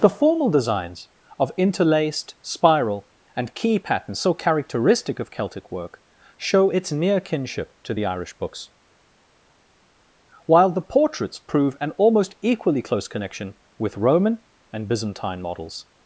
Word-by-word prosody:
The 205 -1 +6
formal 305 -2 +4
designs 100 - -1 0.3
of - - 0
interlaced, 160 -5 +2
spiral, 115 - +2 0.3
and 120 -2 -5
key 225 -1 +1
patterns, - - -3
so 185 - +3
characteristic 160 - +1
of - - -6
Celtic - - -8
work, - - -10 0.4
show 195 0 +3
its 185 -2 -2
near 180 +6 +1
kinship 160 -9 -6
to - - -5
the 105 -1 -3
Irish 90 -3 -5
books, - - -9 1.7
while 175 +3 +7
the 185 - -2
portraits 285 - 0
prove 140 -2 0
an 145 +1 -3
almost 205 -2 +3
equally 210 - +1
close - - -3
connection 100 0 -8 0.2
with 105 -3 -4
Roman 185 - +3 0.3
and 110 0 -7
Byzantine 100 -5 -4
models. 85 -2 -9
155 Hz, 135 wpm, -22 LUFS, -, 1.7 s, while